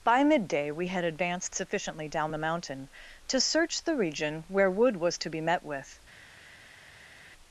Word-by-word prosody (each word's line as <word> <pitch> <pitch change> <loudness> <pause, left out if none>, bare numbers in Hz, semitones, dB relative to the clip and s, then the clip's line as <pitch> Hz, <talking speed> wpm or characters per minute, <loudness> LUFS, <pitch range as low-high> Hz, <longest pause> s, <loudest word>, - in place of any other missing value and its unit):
By 240 +4 +6
midday 210 - +3
we 175 +4 -4
had 180 -1 -2
advanced 175 +2 -2
sufficiently 190 -5 -4
down 150 +1 -2
the 155 - -4
mountain 155 -4 -4 0.4
to 265 - +2
search 320 +6 +3
the 330 -2 0
region 155 - -2
where 195 0 +4
wood 230 +4 +4
was 175 -1 0
to 175 - -5
be 160 -1 -6
met 170 +2 +1
with. 140 -2 -10
175 Hz, 160 wpm, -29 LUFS, 155-200 Hz, 0.4 s, By